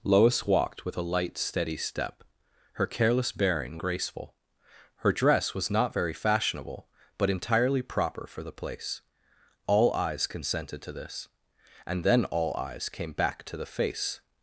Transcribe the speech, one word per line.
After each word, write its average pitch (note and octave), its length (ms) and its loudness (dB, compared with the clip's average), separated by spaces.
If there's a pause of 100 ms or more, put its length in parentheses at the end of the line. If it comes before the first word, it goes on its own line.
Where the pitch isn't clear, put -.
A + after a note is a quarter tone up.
Lois G#2 440 6
walked - 360 2
with - 140 -6
a F2+ 60 -2
light, F2+ 340 0
steady E2 400 -2
step; - 460 -6 (500)
her G2 140 0
careless A#2+ 440 0
bearing D#2+ 460 0
graceful; - 600 -6 (600)
her G2+ 140 4
dress C3 440 2
was F#2+ 160 -4
not A2+ 200 2
very F2 220 0
fashionable, G#2+ 720 -2 (320)
but G2 140 2
entirely A#2+ 500 2
proper - 460 -2
for - 160 -10
the D#2+ 80 -8
place; - 500 -8 (640)
all G#2+ 280 6
eyes E2 340 -2
consented D#2 560 -6
to E2+ 80 -8
this, D2 360 -10 (560)
and F2+ 200 -4
then G#2+ 220 6
all E2 300 -2
eyes B1+ 320 -6
came D#2+ 240 -6
back E2 300 -2
to - 160 -10
the D#2 80 -6
face. - 540 -4 (220)